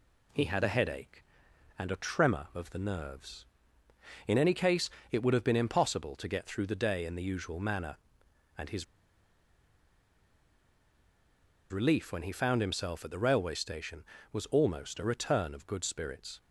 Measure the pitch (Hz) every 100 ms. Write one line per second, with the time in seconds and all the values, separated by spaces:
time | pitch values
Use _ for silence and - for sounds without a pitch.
0 | _ _ _ - 143 98 104 117 90 69
1 | - - _ _ _ _ - - 95 95
2 | - - 151 82 - 87 87 90 101 92
3 | 73 65 - - - _ _ _ _ _
4 | - - - 110 165 180 180 175 - -
5 | - 120 123 123 120 117 117 175 156 90
6 | 76 69 90 92 - - 98 101 113 92
7 | 85 87 92 92 - 82 104 101 80 71
8 | _ _ _ _ _ - 76 101 - _
9 | _ _ _ _ _ _ _ _ _ _
10 | _ _ _ _ _ _ _ _ _ _
11 | _ _ _ _ _ _ _ 95 127 165
12 | - 87 90 92 127 123 98 - 90 82
13 | 80 87 120 131 87 76 - 78 - 80
14 | - - - 107 - 139 139 76 - -
15 | 104 120 - 131 80 71 - 98 - -
16 | 78 65 - - _